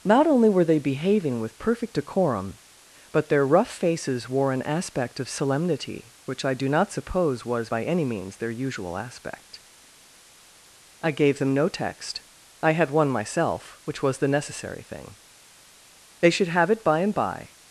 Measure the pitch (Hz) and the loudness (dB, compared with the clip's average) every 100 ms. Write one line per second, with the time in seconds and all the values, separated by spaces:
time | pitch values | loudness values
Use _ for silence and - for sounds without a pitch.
0 | 180 240 320 262 220 185 165 156 143 135 | 6 6 6 6 6 6 4 4 2 -2
1 | 180 214 156 120 113 - - 240 233 156 | 2 2 2 -2 -4 -4 -2 -2 -2 -4
2 | - 196 170 107 98 - - - - - | -2 0 2 0 -4 -12 -20 -20 -20 -20
3 | - 156 147 147 135 170 247 - 175 165 | -4 -4 2 2 4 4 2 -2 -2 -2
4 | - 123 120 135 135 131 - 156 - - | -4 -6 -2 0 0 0 -2 -4 -4 -6
5 | 120 - 131 - 139 139 175 143 - - | -6 -6 -10 -4 -2 0 0 -4 -6 -12
6 | - - - 131 139 127 135 151 202 - | -16 -16 -10 -4 -4 -2 0 0 0 -4
7 | - 185 170 120 117 120 113 113 110 175 | -4 -2 0 -2 -4 -4 -2 -4 -2 -2
8 | 139 107 95 - 117 117 135 120 90 90 | -2 -4 -8 -8 -8 -6 -6 -6 -8 -8
9 | 123 - - - - - - - - - | -10 -12 -14 -14 -20 -20 -20 -20 -20 -20
10 | - - - - - - - - - - | -20 -20 -20 -20 -20 -20 -20 -20 -20 -4
11 | 165 143 143 135 135 135 170 - 113 - | -4 2 2 4 0 2 0 -2 -8 -8
12 | - - - - - - 160 160 151 151 | -14 -14 -18 -20 -20 -2 0 2 2 2
13 | 147 123 107 - 143 80 - - - - | 2 0 -4 -2 -2 -2 -8 -12 -10 -2
14 | 135 127 139 143 - - - 85 - - | -2 0 0 0 -2 -12 -12 -12 -14 -14
15 | - 101 - - - - - - - - | -14 -20 -20 -20 -20 -20 -20 -20 -20 -20
16 | - - 175 - 180 175 170 220 160 156 | -20 2 2 4 0 2 2 2 2 2
17 | 202 196 104 - - - - | 0 0 -2 -4 -14 -20 -20